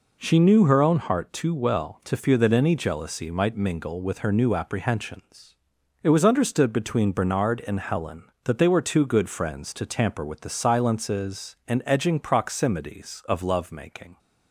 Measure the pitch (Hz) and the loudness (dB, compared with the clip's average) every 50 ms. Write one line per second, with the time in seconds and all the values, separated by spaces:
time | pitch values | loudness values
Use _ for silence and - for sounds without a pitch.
0 | _ _ _ _ - - 165 165 170 185 214 220 196 139 135 135 143 160 175 151 | _ _ _ _ -2 2 4 6 6 8 8 6 6 6 6 6 4 4 2 0
1 | - - 95 87 85 _ - - - 165 170 143 120 120 113 87 76 76 - _ | 0 -2 -2 -2 -2 _ -10 -6 -4 -4 -4 -2 -2 0 0 -2 -4 -6 -14 _
2 | _ - 127 - - 143 131 117 117 110 113 120 139 165 175 131 - 95 80 76 | _ -6 -6 -2 2 2 4 4 6 6 6 4 4 4 2 0 0 -4 -4 -4
3 | 80 78 - - 82 80 85 92 98 110 - 98 101 98 85 80 - 87 82 90 | -6 -10 -10 -10 -8 -6 -2 -2 -2 -2 -2 -2 -2 -2 -2 -4 -8 -8 -8 -6
4 | 92 95 92 - - 107 101 107 127 120 101 - 82 _ - 95 - 127 117 104 | -4 -6 -6 -4 -2 0 2 2 2 2 0 -2 -4 _ -8 -4 -2 -2 -2 -2
5 | - - - - _ _ _ - - _ _ _ _ _ _ _ _ _ _ _ | -4 -10 -16 -18 _ _ _ -20 -20 _ _ _ _ _ _ _ _ _ _ _
6 | - 165 151 160 156 214 254 294 247 - - - 139 117 110 120 110 - - 120 | 2 2 4 6 4 4 4 4 0 0 2 2 0 2 0 -4 -4 -2 0 0
7 | 107 101 85 - 92 92 95 98 101 110 120 123 - - 101 95 - - 107 87 | 2 2 2 0 0 0 0 0 0 0 -2 -4 -4 -6 -6 -6 -4 -4 -4 -4
8 | 80 78 78 82 - _ _ _ _ - 120 - 170 175 180 170 135 - - 160 | -6 -8 -14 -16 -20 _ _ _ _ -4 2 2 4 4 4 2 0 2 0 0
9 | 147 123 - 110 95 - - - 90 80 71 69 - - - - 107 - - - | 2 4 2 2 2 0 -4 -6 -6 -6 -6 -8 -12 -14 -8 -10 -8 -6 -2 0
10 | 120 98 - - 76 73 78 _ - 92 - - - 120 120 120 123 120 113 110 | 0 0 0 -4 -8 -8 -10 _ -12 -12 -10 -2 0 2 2 2 2 0 -2 -2
11 | - - 104 101 98 98 95 - - - - _ _ - 117 131 - - 135 135 | -4 -6 -4 -4 -4 -8 -8 -12 -16 -18 -20 _ _ -4 -4 -4 0 0 -2 0
12 | - 175 165 147 - - 135 117 - - - - - 127 98 80 73 78 80 80 | 0 0 -2 -2 -2 0 0 0 0 -4 -4 -2 -2 -2 -2 -4 -6 -10 -14 -16
13 | - - - - _ - 98 82 92 90 92 90 82 - 82 76 71 - _ - | -18 -18 -18 -16 _ -4 -4 -2 0 -2 -2 -2 -2 -6 -14 -16 -16 -16 _ -18
14 | - 87 85 _ _ _ _ _ _ _ | -18 -18 -20 _ _ _ _ _ _ _